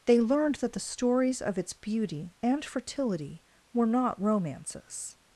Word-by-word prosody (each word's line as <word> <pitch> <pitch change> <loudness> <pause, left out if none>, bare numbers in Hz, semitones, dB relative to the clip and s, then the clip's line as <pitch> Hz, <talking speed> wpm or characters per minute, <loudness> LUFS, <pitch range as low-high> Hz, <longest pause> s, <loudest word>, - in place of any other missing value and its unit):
They 240 -1 +9
learned 280 +5 +4
that 240 -1 -3
the 200 - -4
stories 255 +4 +2
of 205 -2 -2
its 180 -1 -4
beauty 195 -6 -4
and 260 +6 +1
fertility 210 - -4 0.3
were 235 -1 +4
not 240 -4 +2
romances. 200 -9 -2
235 Hz, 145 wpm, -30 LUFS, 195-255 Hz, 0.3 s, They